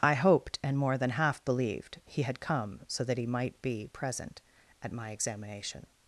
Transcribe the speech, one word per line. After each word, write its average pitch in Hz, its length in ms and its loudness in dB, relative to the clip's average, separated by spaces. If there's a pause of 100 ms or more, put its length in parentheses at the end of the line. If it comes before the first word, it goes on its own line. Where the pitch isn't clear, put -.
I 147 120 6
hoped 156 480 6
and 139 140 0
more 135 200 2
than 127 140 2
half 147 340 0
believed 123 600 0
he - 180 -2
had 123 160 -4
come 110 480 -4
so - 160 -4
that 123 160 0
he 117 80 -2
might 123 340 -2
be 113 300 -4
present - 500 -6 (400)
at 90 120 -6
my 113 180 -8
examination. 104 760 -8 (200)